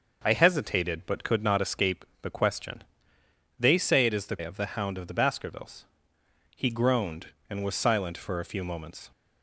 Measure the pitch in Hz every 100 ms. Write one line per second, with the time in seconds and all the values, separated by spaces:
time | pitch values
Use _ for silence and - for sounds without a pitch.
0 | _ _ 104 110 180 175 110 98 87 82
1 | - 98 - 110 107 101 98 - 95 90
2 | - _ - - 107 - - - - _
3 | _ _ _ _ _ _ 123 175 - 143
4 | 120 107 - 98 82 95 101 - 101 92
5 | 90 95 135 - 85 80 - - _ _
6 | _ _ _ _ _ _ 127 117 123 123
7 | 95 80 - _ _ 101 98 - 123 110
8 | 90 85 - 87 85 98 90 85 78 -
9 | - _ _ _